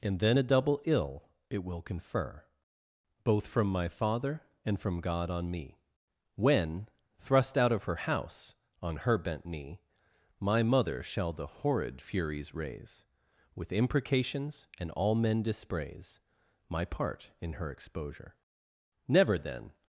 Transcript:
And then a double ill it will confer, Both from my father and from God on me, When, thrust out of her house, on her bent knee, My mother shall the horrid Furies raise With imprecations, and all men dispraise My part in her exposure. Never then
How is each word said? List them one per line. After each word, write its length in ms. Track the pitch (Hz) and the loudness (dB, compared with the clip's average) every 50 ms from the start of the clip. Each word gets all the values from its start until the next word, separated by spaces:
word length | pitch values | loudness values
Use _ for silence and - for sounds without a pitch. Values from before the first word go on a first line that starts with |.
And 180 | - 104 98 87 | 0 0 0 4
then 200 | 110 110 120 | 4 4 4
a 60 | 139 131 | 4 4
double 380 | 123 135 131 135 147 143 - - | 4 4 4 4 4 0 0 2
ill 380 | 160 156 117 76 69 67 69 - _ _ _ _ _ | 2 2 2 2 0 -6 -10 -16 _ _ _ _ _
it 140 | - 101 90 | -6 -4 -4
will 180 | 90 87 85 | -4 -6 -6
confer, 640 | - - 98 82 - - - 110 78 76 73 73 _ _ _ _ _ _ _ _ _ _ _ _ _ _ _ _ _ | -4 -4 -6 -6 -6 -4 -4 -4 -4 -4 -8 -14 _ _ _ _ _ _ _ _ _ _ _ _ _ _ _ _ _
Both 240 | 117 107 104 - | 2 2 2 0
from 200 | - - 123 104 | 0 0 2 2
my 220 | 98 95 90 87 85 | 2 2 0 0 -2
father 520 | - - 113 107 110 120 139 139 151 156 _ _ _ _ _ | -2 -2 0 0 0 0 -2 -4 -6 -6 _ _ _ _ _
and 140 | 110 104 - | -2 -2 0
from 220 | - 104 87 87 | 0 -2 -2 0
God 300 | 82 90 85 85 87 85 | -2 -2 0 0 -2 -2
on 180 | 87 87 87 87 | -2 -2 -2 -2
me, 300 | 87 87 69 - - _ _ _ _ _ _ _ _ _ _ _ _ | -4 -6 -6 -10 -16 _ _ _ _ _ _ _ _ _ _ _ _
When, 520 | - 101 139 147 107 85 78 80 90 110 - _ _ _ _ _ | 2 4 4 4 4 2 0 -4 -6 -8 -10 _ _ _ _ _
thrust 400 | _ - - 135 135 127 - - | _ 0 4 4 4 4 4 2
out 140 | 139 123 120 | 2 4 4
of 140 | 117 98 - | 2 0 0
her 100 | - 85 | -4 -4
house, 600 | - - - 151 - - - - - - - - _ _ _ _ _ | -4 -2 -2 -2 -2 -4 -6 -12 -16 -16 -18 -18 _ _ _ _ _
on 160 | - 85 80 | -4 -4 -4
her 200 | 73 - 123 117 | 0 2 2 2
bent 300 | 98 80 90 80 71 - | 2 0 -4 -6 -4 -6
knee, 360 | 87 85 76 71 69 - - _ _ _ _ _ _ _ _ _ _ _ _ | -8 -8 -8 -8 -10 -14 -16 _ _ _ _ _ _ _ _ _ _ _ _
My 220 | 98 101 107 117 | 0 2 2 4
mother 400 | 113 113 127 135 107 82 67 62 | 4 4 4 4 4 2 -2 -4
shall 300 | 65 - - - 92 85 | -8 -6 -4 -2 -2 -2
the 140 | 82 80 76 | -2 -4 -8
horrid 540 | 69 - - - 143 139 101 73 60 64 67 | -8 -8 -4 -2 0 0 0 0 -2 -6 -10
Furies 520 | - - - 95 82 78 76 73 73 - | -12 -4 -2 0 0 0 -2 -6 -8 -8
raise 520 | - 82 78 69 57 50 - - - - - _ _ _ _ _ _ _ _ _ _ | -6 -6 -6 -6 -6 -10 -14 -16 -20 -20 -20 _ _ _ _ _ _ _ _ _ _
With 160 | - 87 - | -10 -6 -2
imprecations, 960 | 92 104 123 123 - 143 131 - 139 131 127 - - 139 139 147 147 - - _ - - | 2 2 2 4 2 0 2 2 0 0 0 0 -4 -4 -6 -6 -8 -12 -18 _ -10 -8
and 120 | 87 82 | -8 -6
all 220 | - - 95 107 110 | -2 0 2 2 4
men 280 | 113 113 110 110 113 | 4 4 4 2 2
dispraise 760 | 104 113 107 - - _ 98 82 71 69 90 90 - - - - _ _ _ _ _ _ _ _ _ _ | 2 0 -2 -4 -4 _ -4 -4 -4 -6 -10 -14 -16 -18 -20 -20 _ _ _ _ _ _ _ _ _ _
My 160 | 85 82 87 | -2 -2 -2
part 460 | - - - 143 80 53 - - - _ _ | -2 -2 -4 -4 -4 -4 -8 -14 -20 _ _
in 120 | 90 82 | -8 -8
her 180 | 78 - 87 73 | -6 -6 -6 -8
exposure. 640 | 65 - - - _ 87 76 73 76 - - - _ _ _ _ _ _ _ _ _ _ _ _ _ _ _ | -8 -10 -14 -10 _ -6 -6 -6 -8 -12 -16 -20 _ _ _ _ _ _ _ _ _ _ _ _ _ _ _
Never 320 | - 127 185 190 127 98 82 | 4 6 6 6 6 2 0
then 360 | 71 76 64 60 53 - - _ _ _ | 0 -6 -8 -8 -12 -14 -18 _ _ _